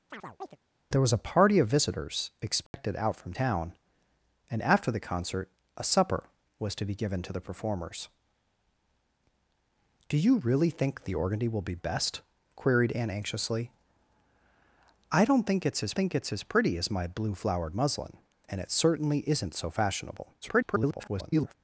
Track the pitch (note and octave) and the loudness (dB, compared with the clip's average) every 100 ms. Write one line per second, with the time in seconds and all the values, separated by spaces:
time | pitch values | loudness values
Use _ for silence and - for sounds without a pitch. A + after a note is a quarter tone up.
0 | _ A#3 - G#2+ G4 - _ _ _ C3+ | _ -14 -14 -14 -16 -16 _ _ _ 2
1 | B2+ A2+ - E3 G3+ G3+ A2+ D3 - F2+ | 4 2 4 6 8 6 4 2 2 -2
2 | C#2+ - - _ A2 - - - G#2+ F2 | -6 -8 -8 _ -6 -6 -6 -8 -6 -2
3 | A2 - F2 F#2 C3 F#2+ E2 - _ _ | -2 -2 -8 -2 0 0 -2 -10 _ _
4 | _ _ _ _ _ A2+ B2 D3 - G#2 | _ _ _ _ _ -4 4 4 4 -4
5 | - F2+ F2+ F#2+ F#2 _ _ - - - | -2 -4 -2 -4 -6 _ _ -10 0 2
6 | F3+ - - _ _ _ G#2 - G2+ G2+ | 2 0 -4 _ _ _ -6 -4 -4 -2
7 | G#2+ F#2+ F2 F#2 - F2+ G#2+ F#2 E2 - | -2 -4 -4 -8 -8 -8 -4 -4 -6 -10
8 | - _ _ _ _ _ _ _ _ _ | -16 _ _ _ _ _ _ _ _ _
9 | _ _ _ _ _ _ _ _ _ _ | _ _ _ _ _ _ _ _ _ _
10 | _ D3+ G3 B3+ A#2 C3+ E3+ - C3+ - | _ 2 4 4 4 2 2 2 -2 -2
11 | - F2 F2+ G#2+ A#2 A2 F#2 E2 D#2+ - | -4 -2 0 0 0 -2 -4 -4 -4 -2
12 | - - _ _ _ - C3+ B2 A#2+ A#2 | -4 -6 _ _ _ -2 2 4 4 0
13 | A2+ G2+ G2+ A2 - A2+ A#2+ _ _ _ | -2 -4 -6 -6 -4 -4 -4 _ _ _
14 | _ _ _ _ _ _ _ _ _ _ | _ _ _ _ _ _ _ _ _ _
15 | _ D#3 A3 C#4 G#3 F#3+ D3 - G#2 - | _ 4 6 4 4 0 0 -2 -4 -2
16 | F#3+ C#3+ - G#2 - A3 G#3 E2+ - F#2+ | 0 -2 -2 -8 0 2 2 0 -2 -2
17 | F2 F2 A2 F#2+ G#2+ F2+ D#2+ F#2 C#3+ - | -4 -2 -4 -2 -2 0 -2 -2 -2 -2
18 | - - _ _ - G2 F2+ - E3 D3+ | -8 -16 _ _ -10 -8 -4 2 2 2
19 | D3+ D3 - D#3 F2+ - E2 - G2+ - | 0 0 0 -2 -2 -6 -4 0 0 0
20 | - - - _ - B3 - - C#3 - | -8 -12 -16 _ 0 0 0 0 0 -2
21 | - G2 F#2 D#3+ C3+ - | -6 -6 0 0 0 -6